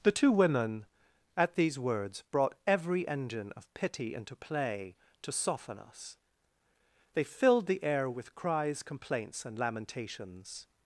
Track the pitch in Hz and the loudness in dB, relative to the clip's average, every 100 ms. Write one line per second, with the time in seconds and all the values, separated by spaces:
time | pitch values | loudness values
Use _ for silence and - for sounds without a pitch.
0 | 208 - 285 208 180 131 113 110 104 _ | 4 6 6 8 6 4 0 -4 -12 _
1 | _ _ _ - 170 - 165 135 123 110 | _ _ _ 0 2 4 2 2 -2 0
2 | 101 - - 143 135 - - 196 165 180 | -2 -8 -2 2 2 0 0 2 2 -2
3 | - 143 127 110 101 - - - 190 - | -2 -4 -4 -6 -8 -12 -16 -6 -6 -4
4 | 117 - 107 131 - 151 131 101 95 - | -6 -6 -12 -14 -6 -4 -2 -4 -10 -16
5 | _ _ - 135 - 143 - 101 104 - | _ _ -6 -2 -2 -4 -8 -14 -14 -16
6 | - - _ _ _ _ _ _ _ _ | -18 -18 _ _ _ _ _ _ _ _
7 | _ - 143 - 262 240 185 190 151 143 | _ -2 -2 4 6 6 4 0 0 0
8 | 131 123 - - - 156 151 143 - 139 | 0 -4 -10 -6 -2 0 0 -4 -8 -12
9 | - 127 104 - 127 110 120 110 107 131 | -4 -4 -4 -10 -10 -2 -2 -2 -8 -10
10 | 110 - 98 90 95 - - _ | -10 -10 -12 -14 -16 -16 -18 _